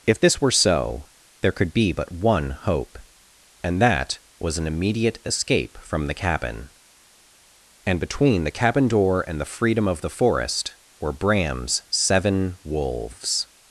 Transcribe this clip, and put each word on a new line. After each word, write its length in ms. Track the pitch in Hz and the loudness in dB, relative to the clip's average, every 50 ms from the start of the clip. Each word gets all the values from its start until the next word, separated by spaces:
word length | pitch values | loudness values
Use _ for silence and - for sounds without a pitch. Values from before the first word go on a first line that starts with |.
| _ | _
If 120 | - 110 - | 2 4 4
this 220 | - 175 - - | 4 4 4 4
were 100 | 143 131 | 2 2
so 560 | - - - 101 85 71 60 57 60 67 73 - _ _ _ _ _ _ | 2 4 4 4 4 2 0 -2 -6 -8 -10 -16 _ _ _ _ _ _
there 100 | - 98 | 0 0
could 220 | - - 98 85 - | 2 2 -2 0 2
be 180 | 117 113 92 | 2 2 2
but 200 | 73 71 73 - | 0 -2 -6 -6
one 400 | 90 85 92 113 110 82 71 67 | -6 0 2 2 4 2 0 -2
hope 480 | 67 - - - 85 69 60 - - - - _ _ _ _ _ _ _ _ _ _ _ - | -6 -4 -2 0 0 0 -2 -6 -12 -20 -20 _ _ _ _ _ _ _ _ _ _ _ -4
and 180 | 87 90 90 | -2 2 2
that 380 | 117 120 95 67 67 - - - _ _ _ _ | 2 2 2 0 -2 -4 -8 -12 _ _ _ _
was 180 | - 85 78 | -6 -4 -2
an 100 | 85 80 | -2 -4
immediate 520 | 78 78 80 90 104 107 113 113 113 110 - _ | -2 -2 -2 -2 -2 0 0 0 -2 -2 -2 _
escape 540 | - - - - - 135 90 62 - - - - | -6 -4 -4 0 0 0 0 0 -4 -12 -18 -10
from 240 | - - 78 73 | -6 -4 -4 -2
the 80 | 71 71 | -4 -4
cabin. 560 | - - 90 80 73 - 58 55 55 58 - _ _ _ _ _ _ _ _ _ _ _ _ _ _ _ _ _ _ _ _ _ _ _ | -4 -2 -2 -2 -2 -4 -6 -8 -10 -14 -16 _ _ _ _ _ _ _ _ _ _ _ _ _ _ _ _ _ _ _ _ _ _ _
And 140 | 101 92 82 | -2 -2 -2
between 440 | 76 - - - 143 143 113 87 78 | -2 -6 -2 2 2 4 4 2 0
the 80 | 76 | -2
cabin 360 | - - 123 117 120 143 135 | -2 0 0 2 2 2 2
door 360 | 117 117 104 98 95 92 92 - | 4 4 4 4 4 2 0 -2
and 120 | - 82 76 | -4 -4 -6
the 60 | 73 | -6
freedom 420 | - - - 117 113 110 113 107 | -8 -4 -2 0 2 2 2 2
of 140 | 95 87 80 | 0 0 -2
the 80 | - 85 | -4 -8
forest 680 | - - 127 117 82 64 60 64 - - - - - _ _ _ _ _ | -2 2 2 2 4 2 -2 -2 -4 -6 -6 -8 -12 _ _ _ _ _
were 120 | - 76 | -4 -4
Bram's 720 | 71 - 95 101 107 101 87 73 65 64 62 - - - - - | -4 0 0 2 2 2 0 0 -2 -4 -4 -4 -4 -6 -4 -4
seven 680 | - - - - 95 95 87 104 98 95 95 92 90 - - | -4 -2 0 2 2 2 2 2 0 0 0 -2 -4 -10 -8
wolves! 840 | 76 76 76 69 65 62 58 57 52 52 - - - - - - - _ _ _ _ | -4 -4 -2 -2 -2 -4 -4 -6 -10 -12 -10 -6 -4 -4 -4 -4 -8 _ _ _ _